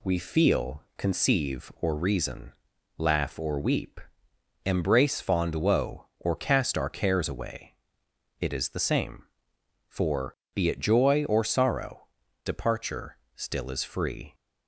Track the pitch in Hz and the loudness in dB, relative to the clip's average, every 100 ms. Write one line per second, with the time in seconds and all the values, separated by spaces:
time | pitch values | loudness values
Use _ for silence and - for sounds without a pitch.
0 | 92 92 - 160 160 69 62 73 _ - | 0 -2 0 4 4 4 0 -8 _ -2
1 | 98 92 - 101 71 64 - - 85 76 | -2 0 0 2 0 -4 -10 -2 0 2
2 | 90 101 73 57 58 _ _ _ _ - | 2 0 0 -6 -14 _ _ _ _ -2
3 | 80 76 73 - 78 73 87 127 - - | 2 2 0 -4 -2 0 0 0 -4 -16
4 | - _ _ _ _ _ 98 92 90 117 | -18 _ _ _ _ _ -2 0 4 4
5 | 143 - - 85 85 78 87 85 58 57 | 4 0 0 0 2 0 2 2 0 -8
6 | - _ 87 80 - 139 127 85 71 - | -18 _ -4 -2 0 0 0 -2 -4 0
7 | 98 92 80 62 57 - - _ _ _ | 0 2 0 -6 -8 -10 -18 _ _ _
8 | _ _ _ _ 80 69 - - - 147 | _ _ _ _ -4 -4 -6 -4 -2 -2
9 | 55 55 _ _ _ _ _ _ _ - | -2 -10 _ _ _ _ _ _ _ -2
10 | 85 71 65 _ _ - 85 67 101 117 | 0 0 -4 _ _ 0 0 0 2 4
11 | 135 147 147 107 110 - 127 73 101 - | 4 2 2 0 2 2 2 2 -6 -12
12 | _ _ _ _ - - 117 113 - 62 | _ _ _ _ -8 -2 0 0 -4 -8
13 | - - _ - - 69 64 69 - - | -10 -18 _ -14 -4 -4 -4 -6 -6 -2
14 | 78 57 - _ _ _ | -2 -4 -12 _ _ _